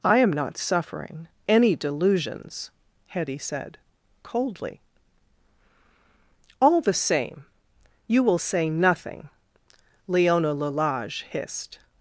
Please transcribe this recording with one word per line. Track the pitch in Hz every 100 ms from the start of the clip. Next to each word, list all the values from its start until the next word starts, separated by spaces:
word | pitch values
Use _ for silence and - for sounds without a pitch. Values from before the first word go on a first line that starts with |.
"I | - 233
am | 233
not | 147 131 -
suffering | - 180 - - - 156 165 _ -
any | 220 240
delusions," | 147 143 147 185 190 139 - - - - _ _ _ _
Hetty | 180 147 139
said, | - 143 - 160 _ _ _ _
coldly. | - 233 262 180 - - _ _ _ _ _ _ _ _ _ _ _ _ _ _ _ _ _ _
"All | 269 339
the | 214
same, | 185 - 156 120 - - _ _ _ _ _ -
you | 240
will | 247 175
say | - 185 160
nothing," | 160 185 170 - - 151 _ _ _ _ _ _ _ -
Leona | 180 175 170 156
Lalage | 143 147 143 156 131 107 - -
hissed. | 143 - - - - _ _